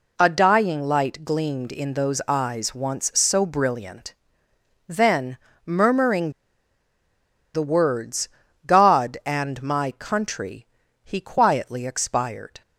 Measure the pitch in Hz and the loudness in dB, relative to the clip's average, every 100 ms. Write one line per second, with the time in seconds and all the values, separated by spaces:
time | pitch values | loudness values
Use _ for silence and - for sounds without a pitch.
0 | _ - 175 165 185 214 202 151 143 147 | _ 2 2 6 4 4 2 -2 0 0
1 | 135 - 156 156 156 135 123 - 139 139 | 0 -6 -6 -4 -2 -4 -8 -8 -6 -2
2 | 139 135 - 143 123 117 110 127 135 135 | -2 -2 -2 -2 -2 -4 -8 -6 -6 -4
3 | - - - 196 190 147 135 120 95 104 | -4 -2 0 0 0 0 -2 -2 -10 -16
4 | - _ _ _ _ _ _ _ - 170 | -18 _ _ _ _ _ _ _ -12 2
5 | 226 160 127 127 _ _ - 175 220 262 | 2 2 -2 -10 _ _ -6 2 4 4
6 | 254 190 165 - _ _ _ _ _ _ | 2 0 -2 -6 _ _ _ _ _ _
7 | _ _ _ _ _ 156 147 165 160 120 | _ _ _ _ _ -6 0 2 2 0
8 | - - - _ _ _ - 185 202 156 | -6 -8 -8 _ _ _ 4 6 8 6
9 | 120 127 139 147 139 127 135 143 139 - | 2 -6 -4 -4 -4 -6 -4 -2 -2 -6
10 | - 208 214 - 98 110 _ _ _ _ | -4 -4 -4 -8 -10 -12 _ _ _ _
11 | - 196 - - 220 139 - 123 123 - | -8 -8 -4 2 2 2 -4 -8 -6 -6
12 | - 123 123 104 104 - _ | -2 -2 -4 -10 -16 -20 _